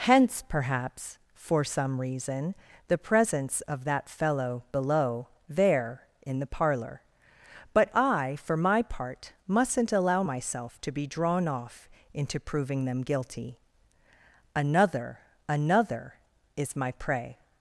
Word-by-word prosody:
Hence, 255 0 +7
perhaps, 130 -4 -3 0.2
for 155 -3 +1
some 135 -2 -2
reason, 135 +6 -4 0.3
the 175 - +3
presence 165 - +2
of 145 -3 -7
that 140 -2 -1
fellow 130 -6 -1
below 135 -3 +1 0.2
there 140 -8 +2 0.2
in 135 -1 -4
the 140 - -4
parlor. 145 -6 -1 0.7
But 215 - +5
I, 230 - +3
for 160 +2 -2
my 190 +7 +4
part, 125 - -9
mustn't 240 +3 +2
allow 185 -1 +4
myself 125 -7 -4
to 150 - -5
be 145 +1 -3
drawn 170 +4 0
off 120 -4 -7 0.2
into 145 0 -3
proving 140 -3 -3
them 130 0 -2
guilty. 125 -3 -5 1.0
Another, 150 -1 +3 0.3
another, 150 - +2 0.4
is 145 -1 -4
my 130 -2 -1
prey!" - - -4
145 Hz, 125 wpm, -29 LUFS, 130-180 Hz, 1.0 s, Hence